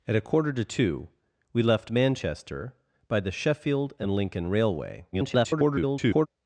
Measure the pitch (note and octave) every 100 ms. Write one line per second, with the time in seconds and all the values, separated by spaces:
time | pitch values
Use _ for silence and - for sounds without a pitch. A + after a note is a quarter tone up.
0 | - A2 - D#3 D3+ B2+ G#2+ - G#2+ C#2
1 | D2+ _ _ _ _ A#2 A#2 A2 - A#2
2 | C3+ C3 F2 D2+ - C#2 A#2 _ _ _
3 | _ G#2+ F#2+ - D#3 D3 D3 C#3 C#3+ -
4 | G2 G2+ G2 F#2 F2 G#2 A2 D#2 G1+ -
5 | - F#2+ B2+ B2 A#2 D#3 D3 C#3 C3+ C#3
6 | B2 D3+ D#3 _